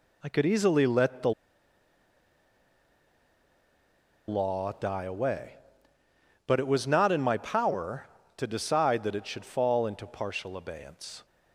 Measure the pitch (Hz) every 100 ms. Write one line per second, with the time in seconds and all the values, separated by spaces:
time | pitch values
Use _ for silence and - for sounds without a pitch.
0 | _ _ 147 - 147 214 196 147 135 120
1 | 131 - 127 113 _ _ _ _ _ _
2 | _ _ _ _ _ _ _ _ _ _
3 | _ _ _ _ _ _ _ _ _ _
4 | _ _ - 104 95 95 98 - 98 95
5 | 92 92 131 87 64 - - _ _ _
6 | _ _ _ _ - 127 131 135 127 151
7 | 196 170 131 110 - 220 233 101 85 127
8 | - - _ - 117 110 - 156 151 120
9 | 107 101 - - - - 123 120 113 101
10 | 107 - 101 - 95 92 87 80 69 -
11 | - - _ _ _